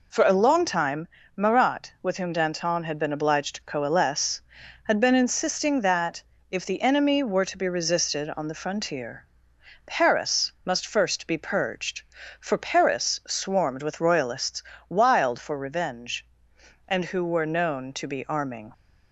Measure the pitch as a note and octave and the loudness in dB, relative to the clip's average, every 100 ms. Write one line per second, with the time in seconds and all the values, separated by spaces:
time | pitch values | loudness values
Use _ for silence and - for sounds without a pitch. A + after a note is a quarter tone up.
0 | _ - F#3 F#3+ A#3 E4 F4 F3 D3 D3 | _ 4 4 6 6 4 2 0 0 -2
1 | E3+ - - - G#3 A#3+ G3 C3 - _ | -8 -16 -18 0 4 4 4 0 -10 _
2 | A3+ - F3+ E3 D#3 D#3 F3 E3+ E3 D3+ | -6 -2 -2 0 0 0 -2 -2 -4 -4
3 | D3+ D3 D3+ D3 D3 - - D3+ C#3+ F3 | -2 0 2 2 -2 -12 -6 -4 2 2
4 | C#3 D3 - - _ - - - - G#3 | 2 0 -4 -6 _ -20 -20 -12 -2 2
5 | B3+ B3+ B3 - D#4+ - D4+ C#4 G3 F3 | 4 4 2 0 -4 -2 0 2 2 2
6 | E3+ - _ _ _ F#3 - F#3+ B3 C#4+ | 0 -6 _ _ _ -6 -4 0 2 4
7 | C#4+ C#4+ C4 F#3+ F#3+ F#3 F#3 F3 D#3+ E3+ | 4 2 2 0 0 -2 -2 -2 0 0
8 | - D3 D3+ - D#3 D#3 F#3 G#3 - C3+ | 0 -4 -6 -6 -6 -6 -6 -6 -6 -8
9 | A#2 - _ _ _ _ - - - - | -8 -12 _ _ _ _ -20 -20 -10 2
10 | E4 - - - - _ - F#3 - G#3+ | 4 4 0 -2 -4 _ -4 -4 0 0
11 | F3 - - D#3+ - G3 B2 - - - | 0 -2 -4 -6 -2 -2 -2 -6 -10 -10
12 | _ - - - - G#3 - E4+ E4 B2 | _ -20 -20 -16 -2 -2 2 4 4 2
13 | - - - - - F#3+ D#3 C3 D3+ - | -4 -6 -6 -6 0 0 0 -2 -8 0
14 | E3 E3+ B2 C3 - - - - _ F3 | 2 4 2 -4 -6 -8 -16 -20 _ 2
15 | B3 A3+ C3 A#2+ - D3 C3+ D#3+ D#3+ A#2 | 4 4 2 -2 -6 -6 -4 -4 -4 -6
16 | A#2+ - _ _ _ _ - _ - F#3 | -8 -10 _ _ _ _ -20 _ -4 -2
17 | F3 F#3 F3 E3+ D#3 E3 E3+ C3+ C3 C#3 | -2 -4 -2 0 0 0 0 -2 -8 -10
18 | C3+ C#3 B2 D3+ C#3 A#2 A2 - _ _ | -8 -8 -4 -4 -4 -8 -14 -20 _ _
19 | _ | _